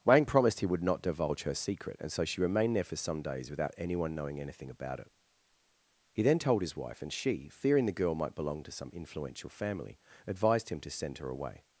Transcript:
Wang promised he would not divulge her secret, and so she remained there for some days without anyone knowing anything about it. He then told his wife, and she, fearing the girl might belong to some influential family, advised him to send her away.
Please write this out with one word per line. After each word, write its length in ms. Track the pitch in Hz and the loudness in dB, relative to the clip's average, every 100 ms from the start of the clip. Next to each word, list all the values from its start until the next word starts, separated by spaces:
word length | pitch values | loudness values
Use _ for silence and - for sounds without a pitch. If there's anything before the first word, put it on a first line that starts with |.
Wang 220 | 117 139 | 8 8
promised 360 | 143 139 123 - | 8 6 6 2
he 40 | |
would 160 | 95 87 | 0 2
not 220 | 90 78 | 2 2
divulge 400 | 90 78 76 73 | 0 0 0 0
her 100 | 80 | -2
secret, 420 | 71 - 101 - - | -4 -4 -4 -6 -8
and 120 | 78 | -6
so 140 | - | -2
she 160 | 82 - | -2 0
remained 340 | 90 104 113 | 2 2 2
there 80 | 107 | 2
for 120 | 87 | -2
some 260 | 78 - 78 | -6 -4 -4
days 300 | 76 67 65 | -4 -6 -6
without 200 | 71 73 - | -4 -4 -4
anyone 380 | 87 87 82 | -4 -2 -2
knowing 240 | 78 73 71 | -2 -6 -6
anything 300 | 69 - 65 | -8 -10 -14
about 300 | 62 67 64 | -8 -8 -8
it. 120 | - _ _ _ _ _ _ _ _ _ _ | -12 _ _ _ _ _ _ _ _ _ _
He 120 | - | 2
then 160 | 113 165 | 4 4
told 240 | 147 113 | 4 2
his 120 | 85 | 2
wife, 280 | - 64 60 | -4 -8 -8
and 100 | 78 | -8
she, 360 | - 135 80 71 | -2 -2 -2 -6
fearing 360 | - 135 143 | -2 4 4
the 60 | 113 | 4
girl 240 | 92 90 | 2 0
might 180 | 80 76 | 2 -2
belong 300 | - 73 76 | -2 -4 -4
to 80 | - | -8
some 180 | - 64 | -12 -10
influential 560 | 87 80 78 69 - - | -10 -8 -8 -8 -8 -14
family, 500 | - 104 98 53 - _ - | -6 -4 -4 -8 -14 _ -14
advised 440 | - 92 110 113 - | -8 2 4 4 2
him 100 | 78 | -8
to 100 | 71 | -6
send 300 | - 78 67 | -6 -6 -6
her 100 | 67 | -6
away. 360 | 65 69 - _ _ | -6 -8 -10 _ _